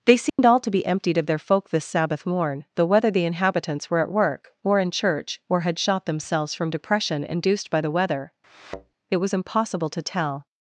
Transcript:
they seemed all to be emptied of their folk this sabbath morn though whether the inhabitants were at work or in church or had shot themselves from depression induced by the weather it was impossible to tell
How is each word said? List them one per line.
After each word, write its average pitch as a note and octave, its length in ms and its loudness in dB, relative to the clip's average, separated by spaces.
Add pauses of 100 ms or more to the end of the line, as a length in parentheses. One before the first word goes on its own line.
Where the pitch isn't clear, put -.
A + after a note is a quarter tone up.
they A#3+ 120 8
seemed - 300 2
all B3+ 140 6
to A3 100 -4
be F#3+ 140 0
emptied F3+ 340 0
of D3+ 80 -2
their D#3 100 0
folk G3 320 0
this D#3+ 160 0
sabbath D#3+ 400 -2
morn D#3+ 480 -2
though E3+ 140 2
whether G#3+ 240 4
the F3+ 120 2
inhabitants E3+ 680 -2
were E3+ 80 2
at D#3+ 100 0
work F#3 420 -2 (120)
or G3+ 160 2
in F#3 100 0
church - 580 -2
or F3+ 120 0
had E3+ 180 -2
shot F#3+ 300 -2
themselves D#3 480 -4
from E3 160 -4
depression E3 520 -2
induced F#3 460 -2
by D#3 120 0
the D3+ 100 -4
weather D#3+ 420 -2 (760)
it F#3+ 80 0
was F#3+ 160 0
impossible F#3 560 -2
to D#3+ 140 -6
tell C#3+ 420 -4 (200)